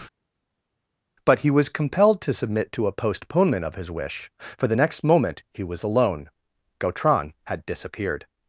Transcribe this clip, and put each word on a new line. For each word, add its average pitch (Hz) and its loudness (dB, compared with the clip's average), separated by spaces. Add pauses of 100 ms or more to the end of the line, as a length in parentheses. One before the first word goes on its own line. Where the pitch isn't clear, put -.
(1300)
But 135 6
he 147 2
was 143 4
compelled 196 2
to 131 -2
submit 107 -2
to 113 -2
a 98 2
postponement 113 0
of 80 -6
his 87 -8
wish, 80 -8 (100)
for - -4
the 113 2
next 139 0
moment 147 2 (100)
he 104 -10
was 87 -6
alone. 107 0 (480)
Gautran 92 0 (100)
had 82 -8
disappeared. 85 -6 (240)